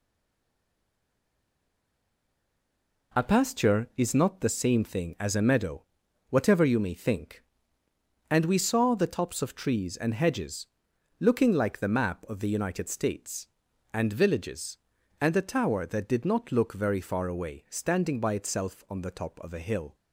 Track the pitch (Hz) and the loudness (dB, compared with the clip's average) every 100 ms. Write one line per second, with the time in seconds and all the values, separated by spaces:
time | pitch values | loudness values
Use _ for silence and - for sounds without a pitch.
0 | _ _ _ _ _ _ _ _ _ _ | _ _ _ _ _ _ _ _ _ _
1 | _ _ _ _ _ _ _ _ _ _ | _ _ _ _ _ _ _ _ _ _
2 | _ _ _ _ _ _ _ _ _ _ | _ _ _ _ _ _ _ _ _ _
3 | _ 123 123 220 269 - 113 104 117 - | _ -4 2 2 2 2 2 2 0 -2
4 | 120 135 185 - 117 - 127 120 104 98 | 0 2 2 0 -4 0 2 2 0 -4
5 | 85 80 104 101 110 135 92 71 _ _ | -6 -6 -2 2 2 2 0 -8 _ _
6 | _ _ _ 131 - 185 151 117 98 90 | _ _ _ 2 4 6 6 4 0 -2
7 | - 92 80 - _ _ _ _ _ _ | -2 -2 -6 -20 _ _ _ _ _ _
8 | _ _ _ 156 160 190 - 233 247 233 | _ _ _ 2 2 0 2 2 2 2
9 | 170 - 175 - - - 151 113 90 - | 0 -2 -6 -4 -8 -4 -2 -2 -2 -4
10 | 117 110 165 110 73 - - _ _ _ | -4 0 0 0 -8 -12 -16 _ _ _
11 | _ _ 190 247 254 165 107 - 101 117 | _ _ 2 4 4 4 0 -2 -2 0
12 | 107 85 - 101 104 104 98 92 92 - | 0 -4 -10 -6 -2 -2 -2 -6 -8 -4
13 | 135 78 - - - _ _ _ _ 110 | -4 -4 -10 -14 -14 _ _ _ _ -2
14 | 110 107 202 131 80 65 - - _ _ | -2 2 2 2 -4 -12 -14 -14 _ _
15 | _ _ 151 180 185 262 208 101 85 107 | _ _ 2 2 0 -2 0 0 -2 -4
16 | 101 123 170 226 - 120 110 98 104 98 | -2 -2 0 -2 0 0 0 0 0 0
17 | - 92 90 90 85 71 _ - - 180 | -2 -4 -2 -4 -6 -10 _ -6 -2 0
18 | 165 127 110 104 - 104 95 - _ 95 | 0 0 0 0 -4 -4 -4 -8 _ -8
19 | 90 - 85 - 85 85 82 104 73 _ | -8 -8 -10 -10 -12 -10 -4 -4 -6 _
20 | _ | _